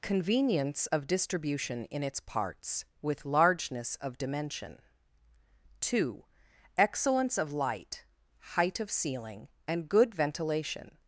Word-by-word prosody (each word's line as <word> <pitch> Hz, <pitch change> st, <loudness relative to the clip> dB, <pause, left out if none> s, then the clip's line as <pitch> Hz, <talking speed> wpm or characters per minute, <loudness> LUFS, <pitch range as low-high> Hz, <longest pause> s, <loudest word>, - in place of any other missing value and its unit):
Convenience 195 Hz, -, +2 dB
of 150 Hz, -3 st, -1 dB
distribution 150 Hz, -9 st, -1 dB
in 145 Hz, 0 st, -4 dB
its 135 Hz, 0 st, -3 dB
parts, -, -, -4 dB, 0.2 s
with 150 Hz, 0 st, -3 dB
largeness 145 Hz, -5 st, +3 dB
of 135 Hz, -3 st, -7 dB
dimension. 145 Hz, +2 st, -5 dB, 1.0 s
Two. -, -, 0 dB, 0.5 s
Excellence 260 Hz, +4 st, +4 dB
of 150 Hz, -, -1 dB
light, 145 Hz, -2 st, -3 dB, 0.5 s
height 175 Hz, +3 st, +3 dB
of 215 Hz, -2 st, -4 dB
ceiling, 115 Hz, -, -3 dB, 0.2 s
and 165 Hz, -1 st, -2 dB
good 225 Hz, +3 st, +6 dB
ventilation. 155 Hz, 0 st, -2 dB
155 Hz, 110 wpm, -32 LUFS, 140-185 Hz, 1.0 s, good